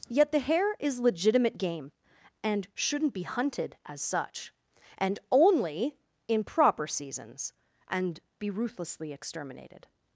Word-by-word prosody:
Yet 295 Hz, +4 st, +4 dB
the 300 Hz, -, +4 dB
hare 335 Hz, +10 st, +2 dB
is 280 Hz, -4 st, -1 dB
legitimate 235 Hz, +1 st, +4 dB
game, 165 Hz, -6 st, -4 dB, 0.5 s
and 205 Hz, -3 st, 0 dB
shouldn't 290 Hz, -1 st, +1 dB
be 185 Hz, -, -5 dB
hunted 245 Hz, -, -3 dB
as -, -, -10 dB
such, -, -, -3 dB, 0.4 s
and 195 Hz, +1 st, 0 dB
only 275 Hz, -, +5 dB, 0.3 s
in 220 Hz, -1 st, +2 dB
proper 295 Hz, -, +4 dB
seasons, 140 Hz, -2 st, -5 dB, 0.4 s
and 185 Hz, -3 st, -2 dB, 0.2 s
be 205 Hz, -, -3 dB
ruthlessly 180 Hz, -8 st, -5 dB
exterminated. 145 Hz, -1 st, -11 dB
215 Hz, 125 wpm, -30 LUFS, 170-280 Hz, 0.5 s, only